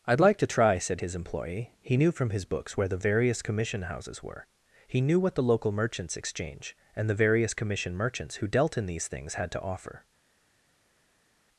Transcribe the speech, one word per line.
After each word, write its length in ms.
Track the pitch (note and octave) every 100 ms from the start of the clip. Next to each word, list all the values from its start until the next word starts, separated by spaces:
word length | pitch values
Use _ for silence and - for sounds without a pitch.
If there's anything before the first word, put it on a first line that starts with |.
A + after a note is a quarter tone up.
"I'd 140 | - B2
like 180 | G3 G#3
to 100 | -
try," 300 | - A2 F2+
said 240 | - F2+
his 160 | F2+
employee. 600 | F2+ F2 D#2+ C2 F#2 A#2 _
He 160 | -
knew 160 | B2+ E3
from 200 | - B2
his 140 | G2+
books 320 | F2 D2 - -
where 120 | F#2+
the 80 | F#2
various 460 | G#2 G#2+ B2 A2+
commission 400 | - G#2+ A2+ G#2
houses 400 | F2+ B1+ B1 -
were. 240 | G1+ G1+ - _ _ _ _
He 140 | B2+
knew 180 | C3+ F3
what 160 | F#3
the 80 | -
local 280 | B2 A2+ A2
merchants' 460 | G2+ A#2 - E2+ -
exchange, 580 | - - D#2 - - - _
and 140 | - G#2+
the 60 |
various 380 | G#2 G#2+ A2+ A2+
commission 420 | - G#2+ G2+ F#2
merchants 420 | F2+ B2 - D#2+ -
who 100 | G2+
dealt 300 | A#2+ D#3 -
in 100 | F#2+
these 200 | E2 -
things, 280 | C2 C#2+
had 160 | - F#2
to 100 | -
offer. 440 | F#2+ F#2 - - _ _ _ _ _ _ _ _ _ _ _ _ _ _ _